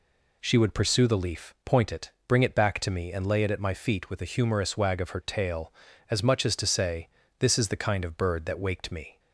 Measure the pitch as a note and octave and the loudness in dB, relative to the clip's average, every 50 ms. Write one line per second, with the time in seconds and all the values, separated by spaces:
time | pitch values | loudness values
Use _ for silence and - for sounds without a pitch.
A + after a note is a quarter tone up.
0 | _ _ _ _ _ _ _ _ - - - A#2+ A2+ G#2 - - G#2 - - - | _ _ _ _ _ _ _ _ -2 2 4 4 4 4 2 0 0 2 4 4
1 | B2+ A#2 A2+ F#2+ F2+ F2+ E2 - - - _ _ _ - - B2+ A2 - E2+ D#2+ | 4 4 4 0 0 -4 -6 -8 -12 -20 _ _ _ 2 2 2 2 0 -4 -10
2 | - - _ _ _ - B2 B2 B2+ - - A#2 G#2+ G2+ - - - G#2+ F#2 F2 | -10 -14 _ _ _ 2 4 4 4 4 4 4 2 2 2 -2 -4 -4 -4 -4
3 | E2+ F2+ F2 G2 F#2 G2 G#2 G#2+ G#2+ G2+ G#2 F2+ G2+ G2 F#2+ - - - G#2+ F#2 | -6 -6 -6 -4 0 0 2 2 2 0 -2 -2 -2 -4 -4 -2 -2 -2 -2 -2
4 | - - F#2+ - F2+ - - - B2 A2+ A2 G#2 F#2+ - - - G#2 F#2+ F#2 F2 | -4 -8 -8 -8 -8 -4 -2 0 0 2 2 0 -2 -2 -2 0 0 0 0 -2
5 | F#2 - - F#2 - - - A2 G2 F2 E2+ E2 D#2+ - _ - - - - _ | -4 -4 -6 -8 -8 -4 -4 -2 -2 -2 -2 -6 -8 -10 _ -20 -20 -20 -20 _
6 | _ _ A#2 G2+ G#2 B2+ C3 - - A#2 - - - - - - G2 F2 E2+ E2+ | _ _ -4 0 2 2 2 2 0 -2 -2 0 -2 -2 0 0 0 -2 -2 -6
7 | - _ _ _ _ _ _ _ C3 A#2+ - - A2+ G2+ G#2+ - - A#2 G#2 F#2+ | -8 _ _ _ _ _ _ _ 0 2 2 2 0 0 -2 -2 -2 -2 -2 -2
8 | F2+ E2+ D#2+ - F#2+ F#2 E2+ E2 D#2 F2 E2 D#2+ G2 F#2+ F#2 - - - F2+ D#2+ | -2 -6 -4 -2 0 0 0 -2 -4 -4 -6 -2 -2 -4 -4 -4 -8 -10 -10 -10
9 | D2+ - _ _ _ _ | -12 -14 _ _ _ _